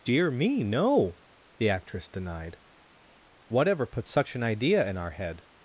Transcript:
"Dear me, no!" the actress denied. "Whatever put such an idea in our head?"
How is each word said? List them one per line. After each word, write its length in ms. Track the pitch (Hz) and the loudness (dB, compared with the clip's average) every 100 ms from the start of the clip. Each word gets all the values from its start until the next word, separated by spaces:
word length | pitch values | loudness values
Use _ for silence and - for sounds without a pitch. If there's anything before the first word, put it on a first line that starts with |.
"Dear 280 | - 127 180 | 2 2 2
me, 320 | 123 196 277 | 2 0 0
no!" 540 | 104 117 220 285 95 - - - - - | 0 2 4 4 2 -4 -20 -20 -20 -2
the 120 | 110 | 0
actress 380 | 92 - 95 - | 0 -4 -10 -8
denied. 520 | 98 92 82 82 - - - - - - - - - - | -8 -8 -8 -10 -14 -20 -20 -20 -20 -20 -20 -20 -20 -2
"Whatever 360 | 117 170 180 | 2 2 2
put 240 | 117 - - | -2 -4 -2
such 300 | - 139 127 | -2 0 -2
an 60 | |
idea 440 | 117 107 135 202 101 | -2 0 2 2 2
in 120 | 92 | -2
our 140 | 85 | -6
head?" 320 | 80 90 82 - - | -6 -8 -8 -16 -20